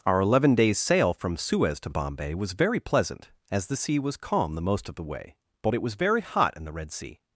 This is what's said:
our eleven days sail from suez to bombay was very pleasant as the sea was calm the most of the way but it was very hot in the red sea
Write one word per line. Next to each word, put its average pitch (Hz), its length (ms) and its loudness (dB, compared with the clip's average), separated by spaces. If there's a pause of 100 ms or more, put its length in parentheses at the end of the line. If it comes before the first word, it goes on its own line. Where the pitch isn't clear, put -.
our 95 160 4
eleven 127 360 6
days 110 240 4
sail 147 340 2
from 85 240 -4
suez 110 440 0
to - 80 -10
bombay 71 440 -4
was 92 200 -6
very 190 260 0
pleasant - 500 -2 (220)
as 101 160 -2
the 139 80 -4
sea 147 240 -2
was 139 180 -4
calm 90 380 -2
the 80 60 -4
most 95 280 0
of 82 60 -12
the 87 80 -8
way 73 320 -10 (260)
but 107 140 2
it 120 60 0
was 113 120 -4
very 202 280 0
hot - 360 0
in 80 80 -10
the 78 60 -8
red 78 200 -10
sea - 280 -14 (160)